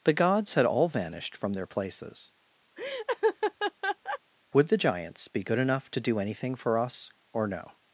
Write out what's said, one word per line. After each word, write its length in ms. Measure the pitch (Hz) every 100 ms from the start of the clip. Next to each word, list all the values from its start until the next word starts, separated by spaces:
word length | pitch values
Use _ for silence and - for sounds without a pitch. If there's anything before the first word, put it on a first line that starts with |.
The 100 | -
gods 420 | 151 175 202 208
had 100 | 160
all 240 | 127 113 170
vanished 460 | 135 85 78 -
from 180 | - 101
their 140 | 98 90
places. 640 | - 98 - - - - _ _ _ _ - 523 523 440 480 427 - 427 _ 415 _ 392 - - 571 _ _ _
Would 140 | 135 147
the 100 | 220
giants 500 | 151 90 82 - -
be 160 | 110
good 140 | 95 117
enough 320 | 131 131 -
to 100 | 131
do 180 | 120 110
anything 380 | 101 110 127 127
for 220 | 123 113
us 340 | 120 - - _ _
or 140 | 117 107
no? 240 | 87 78 _ _